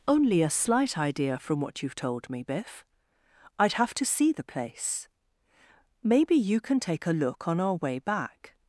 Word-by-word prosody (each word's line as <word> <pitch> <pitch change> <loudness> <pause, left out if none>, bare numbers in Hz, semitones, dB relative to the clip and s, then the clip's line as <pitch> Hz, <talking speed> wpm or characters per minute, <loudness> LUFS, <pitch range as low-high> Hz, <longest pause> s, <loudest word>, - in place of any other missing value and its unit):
"Only 275 - +5
a 160 - +3
slight 240 - +2
idea 145 -3 -1
from 150 +2 -3
what 140 - -6
you've 140 -2 -7
told 120 -1 -5
me, 125 -1 -7
Biff. 140 - -7 0.7
I'd 205 0 +4
have 240 +1 +1
to 275 - 0
see 300 +4 +4
the - - -8
place." - - -5 0.9
"Maybe 280 +9 +5
you 220 -5 +3
can 270 +3 +1
take 170 -6 -4
a 170 - +2
look 145 -2 -2
on 170 +1 +1
our 190 0 +1
way 135 -6 -4
back." 210 +9 -5
185 Hz, 180 wpm, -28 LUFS, -, 0.9 s, Only